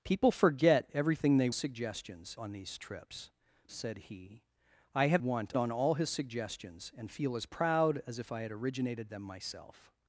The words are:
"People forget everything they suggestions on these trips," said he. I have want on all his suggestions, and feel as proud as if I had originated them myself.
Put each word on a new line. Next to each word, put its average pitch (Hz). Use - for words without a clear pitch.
"People 214
forget 151
everything 147
they 127
suggestions 110
on 107
these 98
trips," -
said 110
he. 98
I 139
have 165
want 123
on 120
all 135
his 156
suggestions, 110
and 110
feel 131
as 110
proud 160
as 120
if 120
I 113
had 110
originated 120
them 104
myself. 95